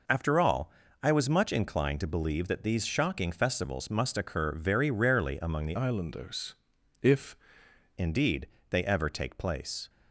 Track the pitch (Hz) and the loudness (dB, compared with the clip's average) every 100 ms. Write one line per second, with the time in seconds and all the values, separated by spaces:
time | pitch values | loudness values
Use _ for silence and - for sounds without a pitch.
0 | - 135 - 156 156 65 71 - _ _ | 0 0 4 4 4 2 -2 -12 _ _
1 | 143 151 131 165 214 135 92 82 73 73 | 2 4 4 2 2 0 0 0 0 0
2 | 85 82 80 76 92 92 107 113 - - | -2 0 0 0 -2 -2 0 -2 -2 0
3 | 165 185 87 - 123 - 67 65 - 107 | 0 0 -4 0 0 0 -4 -6 -4 -2
4 | 127 - - 87 78 78 82 107 147 104 | -2 -4 -4 -2 -2 -2 0 2 0 2
5 | 120 127 71 69 82 78 76 92 127 110 | 2 2 0 -4 -2 -2 -2 -2 -2 -2
6 | 82 - 65 - - - _ _ _ _ | -4 -8 -10 -10 -12 -16 _ _ _ _
7 | 123 139 - - _ - - _ _ - | 4 4 0 -20 _ -20 -20 _ _ -2
8 | 85 80 143 69 - _ _ 90 95 98 | -2 2 0 0 -6 _ _ 0 2 2
9 | 76 - 65 - 92 71 - - - _ | 0 -2 -6 -4 -4 -4 -6 -10 -12 _
10 | _ | _